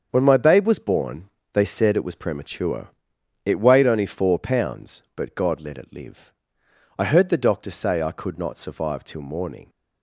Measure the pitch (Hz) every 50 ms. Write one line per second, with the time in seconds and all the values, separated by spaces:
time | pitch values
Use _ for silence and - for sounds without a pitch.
0 | _ _ - 127 135 139 135 123 113 156 175 202 190 220 226 - _ - 95 80
1 | 69 62 64 78 95 _ _ _ _ _ _ 104 101 - - - 113 104 101 104
2 | 60 87 82 _ - 90 76 71 71 - - - 92 85 64 55 50 - _ _
3 | _ _ _ _ _ _ _ _ _ 101 95 90 107 123 127 135 139 127 113 107
4 | 101 92 - - 98 92 90 85 - - 131 123 101 69 55 50 53 - - -
5 | _ _ _ - 73 - _ - 95 87 80 76 76 76 71 64 - _ - 73
6 | 67 55 50 - - _ _ _ _ _ _ _ _ _ _ _ _ _ _ -
7 | 101 101 135 175 190 180 175 139 117 117 101 - - 98 - - - 104 90 85
8 | 78 78 80 - - 95 80 - 87 78 - - - 78 76 - 82 78 73 65
9 | - - - 78 71 69 73 85 90 82 62 50 50 _ _ _ _ _ _ _